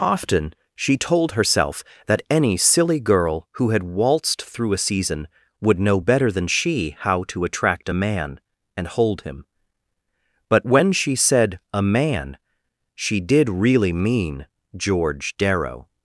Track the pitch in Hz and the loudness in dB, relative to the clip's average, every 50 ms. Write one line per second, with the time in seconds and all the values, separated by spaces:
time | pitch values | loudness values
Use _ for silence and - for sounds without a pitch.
0 | - 185 202 185 - - 101 82 76 80 - _ _ _ _ - - - 139 - | 0 0 -2 -2 0 0 0 0 0 -2 -10 _ _ _ _ -6 0 0 0 0
1 | - - 170 170 165 160 - 113 101 - - 101 78 71 71 - - - - - | 0 0 2 2 2 0 0 0 0 2 2 0 0 -2 -4 -12 -16 -18 -20 -18
2 | _ - 107 - - _ 151 160 147 117 92 90 - - - 175 170 170 165 147 | _ -2 -2 -2 0 _ 0 2 2 2 0 2 2 2 4 4 2 2 0 -2
3 | 113 104 104 92 85 82 78 82 - _ _ - 127 113 110 107 92 87 87 95 | 2 2 2 4 4 0 -2 -4 -8 _ _ -2 0 0 0 0 -2 -4 -2 0
4 | 113 131 151 160 - - - - - - - - 120 107 98 92 - - 104 95 | 2 2 2 0 0 -4 -6 -6 -10 -14 -8 -6 -2 -2 -2 -2 -2 -2 -2 -2
5 | 92 - 85 76 76 - _ _ _ _ _ _ 101 110 104 87 101 104 101 95 | -2 -2 -4 -6 -8 -12 _ _ _ _ _ _ 2 2 2 4 2 2 2 2
6 | 82 117 123 143 139 113 90 95 87 85 - - - 170 165 123 82 76 - - | 2 2 2 2 2 0 0 -2 -2 -2 -2 -2 -2 -2 -2 -2 -2 -4 -6 -6
7 | - 101 92 90 92 - - 92 87 85 - - - 101 87 - _ - 82 90 | -2 -2 -2 -2 -4 -6 -4 -4 -4 -4 -4 0 0 0 0 -2 _ -6 -4 -2
8 | 98 107 107 92 78 71 67 - _ _ _ _ _ _ _ - 90 - - - | -2 -2 -2 -4 -6 -6 -10 -16 _ _ _ _ _ _ _ -10 -10 -6 0 0
9 | 117 110 101 85 _ 78 67 69 - _ _ _ _ _ _ _ _ _ _ _ | 0 0 0 -4 _ -12 -14 -14 -18 _ _ _ _ _ _ _ _ _ _ _
10 | _ _ _ _ _ _ _ _ _ _ 110 - - 123 120 139 175 196 185 - | _ _ _ _ _ _ _ _ _ _ 2 2 4 4 4 4 6 4 2 0
11 | - 147 135 120 - - 139 123 113 101 87 - _ _ - 101 101 101 104 123 | -2 -2 -2 0 2 2 4 4 4 2 0 -10 _ _ -2 0 0 2 2 2
12 | 147 160 131 82 67 69 69 _ _ _ _ _ _ _ _ _ _ _ _ - | 0 0 -2 -4 -6 -8 -14 _ _ _ _ _ _ _ _ _ _ _ _ -10
13 | - - 110 101 87 85 139 151 151 117 92 90 104 123 131 123 101 90 85 87 | -6 -4 -4 -4 0 2 2 2 2 2 0 0 2 2 4 4 2 2 0 0
14 | 92 110 123 120 90 78 71 69 - _ _ _ _ _ - 92 - 101 98 87 | -2 0 0 -2 -2 -4 -8 -10 -14 _ _ _ _ _ -14 -8 -4 -2 0 0
15 | 82 78 71 69 - - - - 101 98 95 87 76 64 62 60 62 _ _ _ | 0 -2 -4 -6 -10 -12 -6 -2 -2 0 0 -2 -4 -6 -10 -14 -18 _ _ _